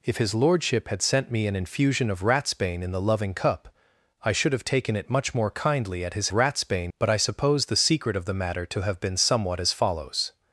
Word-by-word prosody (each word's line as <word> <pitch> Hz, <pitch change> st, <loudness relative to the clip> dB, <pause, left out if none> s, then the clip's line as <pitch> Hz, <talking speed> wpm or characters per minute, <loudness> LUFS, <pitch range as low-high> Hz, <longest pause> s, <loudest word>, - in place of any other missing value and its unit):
If 120 Hz, -, -3 dB
his 115 Hz, -4 st, 0 dB
Lordship 150 Hz, 0 st, +2 dB
had 100 Hz, -4 st, -5 dB
sent 135 Hz, +2 st, +2 dB
me 110 Hz, -2 st, 0 dB
an 100 Hz, -, -2 dB
infusion 130 Hz, -, 0 dB
of 95 Hz, -2 st, -4 dB
ratsbane 95 Hz, -6 st, 0 dB
in 90 Hz, -, -6 dB
the 95 Hz, 0 st, -4 dB
loving 105 Hz, -1 st, 0 dB
cup, -, -, -2 dB, 0.5 s
I -, -, +1 dB
should -, -, +2 dB
have -, -, -2 dB
taken 125 Hz, -5 st, 0 dB
it 100 Hz, -, -6 dB
much 135 Hz, +3 st, 0 dB
more 110 Hz, -4 st, 0 dB
kindly 105 Hz, -10 st, -2 dB
at 90 Hz, -, -7 dB
his 100 Hz, 0 st, 0 dB
ratsbane. 100 Hz, -7 st, 0 dB
But 115 Hz, -1 st, +1 dB
I 110 Hz, -, +4 dB
suppose 140 Hz, +6 st, +2 dB
the 110 Hz, -, -4 dB
secret 125 Hz, -5 st, +3 dB
of 90 Hz, -3 st, -5 dB
the 100 Hz, -, -3 dB
matter 90 Hz, -2 st, -4 dB
to 105 Hz, +4 st, -5 dB
have 95 Hz, -2 st, -3 dB
been 95 Hz, -3 st, -4 dB
somewhat 95 Hz, -3 st, +3 dB
as 90 Hz, -, +3 dB
follows. -, -, -2 dB
105 Hz, 220 wpm, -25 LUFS, 95-125 Hz, 0.5 s, I